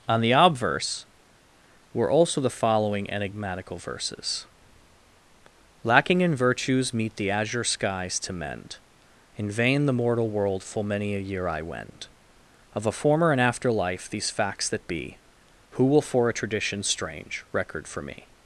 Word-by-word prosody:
On 115 0 +3
the 115 +1 +4
obverse, 160 0 +4 0.9
were - - 0
also 170 -2 +4
the 125 - +1
following 105 -3 0
enigmatical 100 -3 -6
verses: - - -5 1.4
Lacking 180 -1 +6
in 175 -4 +3
virtues 130 0 +1
meet 110 -1 -3
the 100 -2 -2
azure 110 +3 -1
skies 95 -3 -1
to 95 - -6
mend, 85 -2 -10 0.6
In 105 - -5
vain 125 +7 +3
the 135 - +2
mortal 120 -1 +1
world 100 -3 -2
full 110 - -5
many 105 0 -3
a - - -3
year 95 -2 -5
I 80 -3 -3
wend, 85 +1 -12 0.7
Of 105 +1 -5
a 110 - +2
former 150 +7 +3
and 135 - +3
after 125 0 +3
life 90 -4 -2
these - - -2
facts - - -1
that - - -6
be, - - -7 0.5
Who 125 - +2
will 150 +3 +6
for 125 -4 +2
a - - -1
tradition 105 -3 -2
strange - - -3
record - - -4
for - - -8
me? - - -13
110 Hz, 155 wpm, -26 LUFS, 100-125 Hz, 1.4 s, Lacking